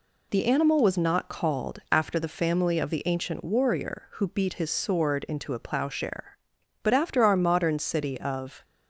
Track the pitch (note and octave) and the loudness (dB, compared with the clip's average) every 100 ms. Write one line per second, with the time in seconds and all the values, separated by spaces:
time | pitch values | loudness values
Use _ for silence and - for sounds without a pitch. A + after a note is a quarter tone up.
0 | _ _ _ G3 G#3+ C#4 D#4 D#4 G#3+ F3+ | _ _ _ 0 2 4 4 6 4 4
1 | E3 F3 - - E3 C#3 C2 - _ D#3+ | 2 0 -2 -2 -2 0 -4 -8 _ 0
2 | - E3 D#3 - E3 F3 F3+ E3+ D3 D#3+ | 2 -4 -4 -2 0 2 2 0 -2 -2
3 | - F3 - E3 E3 A3+ C4+ D#3+ - - | -2 -2 -2 -6 -2 0 0 0 -4 -10
4 | - - F#3+ - F#3+ - D#3+ - - F3+ | -14 -4 -2 0 -2 -2 -4 -2 -2 0
5 | D3+ C#3+ - D3+ - A#2+ - C#3 C#3 - | 2 0 -2 -6 -4 -6 -4 -4 -4 -6
6 | - - - - _ _ _ _ G#3+ B3+ | -6 -8 -14 -20 _ _ _ _ 2 2
7 | E4 B3+ A3 F#3 F3 F3 E3 D3+ - D#3 | 2 2 4 4 2 2 2 0 -2 -2
8 | D3 C3 C#3+ C3+ C3 - _ _ | -4 -4 -4 -6 -8 -14 _ _